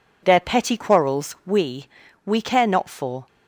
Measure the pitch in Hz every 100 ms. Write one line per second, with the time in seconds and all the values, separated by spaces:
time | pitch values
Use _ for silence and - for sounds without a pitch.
0 | _ _ - 180 - 247 - 226 - 196
1 | 139 139 147 - 185 208 151 127 - _
2 | - _ - 220 - 254 233 185 - -
3 | 131 131 - _